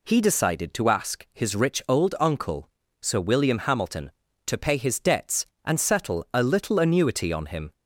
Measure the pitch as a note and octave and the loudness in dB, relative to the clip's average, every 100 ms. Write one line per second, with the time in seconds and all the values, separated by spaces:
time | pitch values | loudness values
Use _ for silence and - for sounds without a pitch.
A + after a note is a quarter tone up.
0 | - A#3 G#3+ - F#2+ D#2 E2 - A2+ G2+ | 2 2 4 2 0 0 -6 0 2 2
1 | - - - - A2+ G#2 C3+ - - C3 | -2 -10 -12 -6 -4 0 0 -2 0 2
2 | F#3 - D#3+ C#3+ - D2 - _ _ _ | 2 0 0 0 -4 -6 -10 _ _ _
3 | - A2 F2+ B2+ C#3+ A2+ - B2+ F#2 E2 | -4 -2 2 2 4 0 0 -2 -2 -6
4 | C#2 _ _ _ - A#2 D#3 C#3+ B2+ - | -10 _ _ _ -6 -4 -2 0 -2 0
5 | F#3 C3+ - - - _ - D#3+ - G3+ | 0 0 -2 -6 -6 _ -4 -2 0 -2
6 | - E2+ - B2 B2 G3 - G3+ E3 F3 | 0 -6 -2 0 2 0 0 2 4 4
7 | C#3+ - E2+ D#2 D#2 D#2+ D2+ _ | 2 0 -2 -4 -4 -8 -10 _